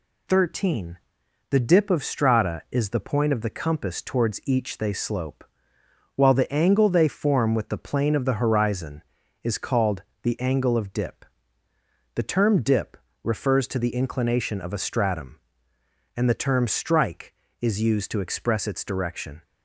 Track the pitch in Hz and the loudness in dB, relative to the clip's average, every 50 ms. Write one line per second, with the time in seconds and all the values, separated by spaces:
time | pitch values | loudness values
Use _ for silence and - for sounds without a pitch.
0 | _ _ _ _ _ _ 185 190 185 175 - - - 185 147 110 87 85 90 - | _ _ _ _ _ _ 2 2 2 0 -2 -2 -2 0 0 -2 -4 -8 -10 -14
1 | _ _ _ _ _ _ _ _ _ _ - 135 120 117 165 202 202 - 185 151 | _ _ _ _ _ _ _ _ _ _ 0 0 4 6 4 4 6 2 0 0
2 | - - - - 147 135 123 117 98 87 82 80 - _ - 127 110 98 - 107 | 0 -6 -4 0 4 4 4 4 4 2 -2 -6 -10 _ -2 -2 -2 0 -4 -4
3 | - - - 143 147 147 143 117 104 107 _ - - 160 165 - - 92 - - | -4 -2 0 0 2 2 0 0 -2 -6 _ -4 -2 -2 -2 0 -2 -4 -6 -6
4 | - - - 127 117 110 101 - _ 139 131 127 123 - - - 110 104 98 - | -10 -4 0 0 0 0 -2 -4 _ -2 -2 -2 -2 -6 -8 -4 -4 -4 -2 -4
5 | - - 107 92 82 76 - _ - _ _ _ _ _ _ _ _ _ _ _ | -4 -4 -4 -4 -4 -6 -10 _ -20 _ _ _ _ _ _ _ _ _ _ _
6 | _ _ _ - 139 135 131 123 127 - 139 151 165 180 202 208 214 202 175 175 | _ _ _ 4 4 4 6 4 2 0 0 2 4 4 4 4 4 4 4 4
7 | 160 151 - - - 147 143 131 117 110 113 113 104 _ 113 90 _ - - 139 | 2 2 0 -2 0 0 2 2 2 2 2 0 0 _ -6 -6 _ -4 -2 0
8 | 143 147 151 147 127 131 117 101 120 113 110 107 107 107 101 90 85 73 73 76 | 0 2 0 0 0 0 -2 0 2 2 4 4 2 2 0 -4 -6 -10 -12 -14
9 | _ _ _ _ _ _ _ _ _ 120 110 - - - 131 120 113 107 101 90 | _ _ _ _ _ _ _ _ _ -4 -4 -4 -4 -2 0 2 2 2 0 -4
10 | - _ _ _ _ 123 117 - 127 127 135 135 127 127 120 117 104 98 _ 107 | -10 _ _ _ _ -4 -2 -2 -2 -2 0 0 0 0 0 0 -2 -4 _ -6
11 | 92 73 _ _ - _ _ _ _ _ _ _ _ _ _ _ _ _ _ _ | -6 -6 _ _ -20 _ _ _ _ _ _ _ _ _ _ _ _ _ _ _
12 | _ _ _ - 113 - - 190 202 220 220 170 110 135 135 107 73 _ - - | _ _ _ -6 -6 -2 0 2 2 4 4 2 4 2 2 2 0 _ -14 -20
13 | _ _ _ _ - - 110 - - 139 135 135 123 - - 123 113 123 - 123 | _ _ _ _ -4 -4 -4 -2 0 2 2 2 0 -2 -4 -2 -2 -2 -2 -2
14 | 131 123 - 131 120 117 120 123 - - 107 98 - 90 98 98 - - - 117 | -4 -2 -2 -2 -2 0 0 -2 -2 -4 -6 -6 -4 -6 -6 -6 -6 -4 -2 -2
15 | 101 98 90 82 69 65 73 _ _ _ _ _ _ _ _ _ _ _ _ _ | 0 0 -2 -4 -8 -14 -18 _ _ _ _ _ _ _ _ _ _ _ _ _
16 | _ _ _ 120 123 120 117 - - 139 131 127 123 107 - - - - 165 160 | _ _ _ -2 0 0 0 0 0 0 0 0 0 0 -2 -6 -2 0 2 2
17 | 135 92 82 _ - - _ _ _ _ _ _ - 117 101 101 110 113 107 104 | 2 0 -4 _ -18 -20 _ _ _ _ _ _ -2 -2 0 0 0 2 0 0
18 | 98 - - 104 92 - - - _ 120 110 104 - 107 95 - - - 98 92 | -2 -2 -4 -4 -4 -4 -8 -4 _ -2 -2 -2 -2 -6 -6 -6 -6 -4 -4 -4
19 | 92 85 - - - 78 71 80 _ _ _ _ | -4 -4 -6 -8 -12 -12 -12 -14 _ _ _ _